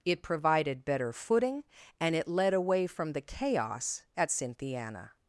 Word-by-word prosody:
It 175 -1 +1
provided 155 -5 +2
better 130 -5 -1
footing, 255 - +1 0.4
and 165 0 +2
it 160 - 0
led 190 +3 +3
away 185 0 +3
from 165 -3 -5
the 145 - -3
chaos 255 - -2
at - - +3
Cynthiana. 125 -4 -4
160 Hz, 150 wpm, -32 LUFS, 135-185 Hz, 0.4 s, led